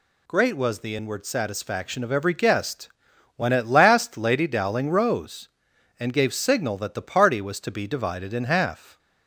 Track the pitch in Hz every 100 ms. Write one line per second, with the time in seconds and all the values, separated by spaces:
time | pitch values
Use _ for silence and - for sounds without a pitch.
0 | _ _ _ 175 247 151 123 104 110 107
1 | 107 104 - 131 104 101 - 95 92 131
2 | 120 143 175 175 226 139 - - - _
3 | _ _ _ - 120 127 113 139 196 233
4 | - - 113 131 160 117 98 117 143 180
5 | 233 131 76 - - _ _ _ _ _
6 | 123 131 135 - - 269 139 98 104 -
7 | - - 202 113 98 98 - 101 101 139
8 | 101 92 95 120 123 175 131 - - _
9 | _ _